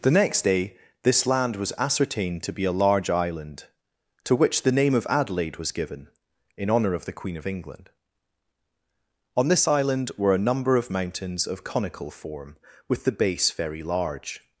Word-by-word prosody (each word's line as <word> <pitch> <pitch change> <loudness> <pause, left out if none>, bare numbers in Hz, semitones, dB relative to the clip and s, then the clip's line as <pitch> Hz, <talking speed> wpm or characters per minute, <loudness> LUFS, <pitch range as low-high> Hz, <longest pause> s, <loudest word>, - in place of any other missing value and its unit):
The 130 - +4
next 200 +6 +5
day 95 0 0 0.3
this 125 +1 +5
land 130 -3 +1
was 100 -1 -3
ascertained 115 - 0
to - - -4
be 95 - -5
a 95 - +1
large 100 +1 +2
island, 80 -4 -3 0.6
to - - +3
which - - +3
the 130 - +4
name 135 +1 +3
of 120 - +1
Adelaide 90 - -1
was 80 -1 -3
given, 70 -1 -7 0.5
in 100 +2 -2
honour 110 -6 +2
of 85 - -8
the - - -8
Queen 90 -3 -8
of 80 - -14
England. 95 -3 -9 1.5
On 125 +2 +4
this 180 0 +5
island 135 -3 +1
were 100 -1 +3
a 95 - +2
number 130 +4 +2
of 120 0 0
mountains 90 -1 -3
of - - -7
conical - - -5
form 75 -1 -13 0.3
with - - -2
the - - +2
base 90 -2 +2
very 80 -1 -6
large. 85 -4 -4
95 Hz, 175 wpm, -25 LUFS, 85-125 Hz, 1.5 s, next